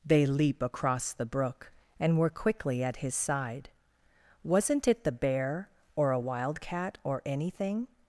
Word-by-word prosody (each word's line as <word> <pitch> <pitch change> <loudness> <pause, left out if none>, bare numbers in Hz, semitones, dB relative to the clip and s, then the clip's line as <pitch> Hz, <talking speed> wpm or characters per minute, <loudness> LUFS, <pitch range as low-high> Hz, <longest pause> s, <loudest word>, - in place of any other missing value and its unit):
They 150 -2 +6
leap 140 0 +2
across 125 0 0
the 120 - -4
brook 130 +1 -3 0.3
and 160 +1 +4
were 165 0 +5
quickly 150 - -1
at 125 -2 -2
his 135 -2 -3
side. 135 -3 -1 0.7
"Wasn't 230 - +3
it 235 -1 +4
the - - +2
bear, 135 +8 -1 0.3
or 145 -3 +3
a 130 - +2
wildcat, 145 +9 -4
or 135 -2 -2
anything?" 195 - -3
140 Hz, 150 wpm, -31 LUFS, 130-175 Hz, 0.7 s, They